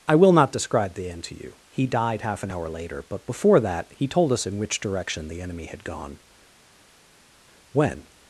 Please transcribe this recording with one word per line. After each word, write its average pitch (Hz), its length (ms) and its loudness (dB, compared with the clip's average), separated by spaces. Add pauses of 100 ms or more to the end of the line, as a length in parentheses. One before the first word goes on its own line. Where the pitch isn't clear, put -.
I 156 80 4
will 185 180 8
not 151 180 6
describe 104 440 -2
the 90 140 -6
end 85 160 -10
to 85 100 -14
you; - 220 -16 (120)
he 135 160 -2
died 117 360 -2
half 104 200 -4
an 101 80 -6
hour 87 220 -6
later, 80 400 -10
but - 160 -10
before 190 340 4
that 90 340 -2
he 139 140 -2
told 160 240 2
us 117 140 0
in 98 120 -6
which 104 220 -4
direction 92 480 -6
the 85 140 -10
enemy 87 240 -10
had - 180 -16
gone. 76 380 -12 (1500)
When 131 320 0 (240)